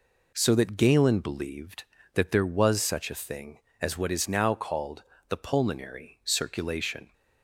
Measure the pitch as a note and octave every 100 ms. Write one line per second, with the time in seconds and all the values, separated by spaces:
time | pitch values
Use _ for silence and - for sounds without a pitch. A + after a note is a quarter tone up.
0 | _ _ _ - - A#2 G#2 G#2 A#2+ D3
1 | C3+ G#2+ D#2+ C#2+ C#2+ C#2+ E2+ - - _
2 | _ - - G#2 F#2+ F2 G#2+ G#2 - D2+
3 | - - - C#2+ C#2+ D2+ _ _ E2 D#2+
4 | F2+ F2 - G2+ A2 A2 - D#2 C#2+ D2+
5 | _ _ _ F#2+ - C#3 A#2+ C#2 C2+ B1+
6 | D#2 _ - - - - E2+ E2 - -
7 | - _ _ _